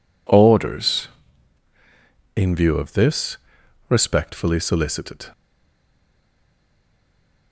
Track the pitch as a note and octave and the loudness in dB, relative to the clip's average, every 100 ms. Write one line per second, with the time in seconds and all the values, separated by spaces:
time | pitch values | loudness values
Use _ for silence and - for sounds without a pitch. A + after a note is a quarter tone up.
0 | _ _ - G#2 A2 A2 B1 - - - | _ _ 2 6 6 4 0 -6 -6 -6
1 | - _ _ _ _ _ _ _ _ _ | -10 _ _ _ _ _ _ _ _ _
2 | _ _ _ - F#2+ E2+ E2+ D2+ D2+ - | _ _ _ -4 -2 2 0 0 -4 0
3 | B2 - - - _ _ _ _ _ A#2 | 0 0 -10 -12 _ _ _ _ _ -2
4 | - E2 - - F2 E2+ - E2+ D2+ - | 0 -2 -4 -6 -4 -2 -2 -2 -2 -6
5 | - - - _ _ _ _ _ _ _ | -12 -18 -20 _ _ _ _ _ _ _
6 | _ _ _ _ _ _ _ _ _ _ | _ _ _ _ _ _ _ _ _ _
7 | _ _ _ _ _ | _ _ _ _ _